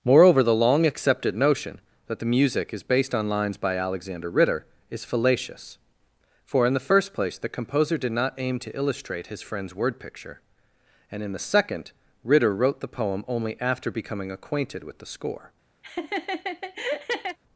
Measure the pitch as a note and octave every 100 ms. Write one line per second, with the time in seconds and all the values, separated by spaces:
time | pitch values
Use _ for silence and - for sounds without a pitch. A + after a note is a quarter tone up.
0 | A#2+ C#3+ F3+ C3+ A#2 A2+ A#2 D3 D#3+ -
1 | - B2 A2+ F#2+ C#3+ D3 E2 - _ _
2 | - A2+ A#2 B2 C#3 G#2 F2 G#2 - B2+
3 | C3 A#2 G#2+ G#2 G#2 G2 F#2+ F#2 F#2 F#2+
4 | F#2 F2 E2+ A2 D#3 D#2+ _ _ _ A#2
5 | - A#2 B2 B2+ - - - - _ _
6 | _ _ _ _ _ C3+ B2 C3+ - G3
7 | - - F#2+ - - - A#2 C#3+ D3+ E3
8 | B2 A2+ C3 - B2+ B2 - - C#3+ B2+
9 | - F2 - G#2 - G#2 F#2+ F2+ B2 -
10 | - - - C#2+ _ _ _ _ _ _
11 | _ G#2 G#2 F#2+ - G#3 - E2+ - _
12 | _ _ A2+ D3 A2+ G2 C3 - B2 -
13 | G#2 G2 G#2 A#2+ A2+ - B2 B2+ A#2 G#2+
14 | - G#2 F#2+ F#2+ - D3 C#3 F2+ D2+ -
15 | - - C#3+ - - _ _ _ - -
16 | C#4+ G4 - F#4+ G4 E4+ F#4 G#4 B4 C#5+
17 | - A#4+ F#4 E4+ _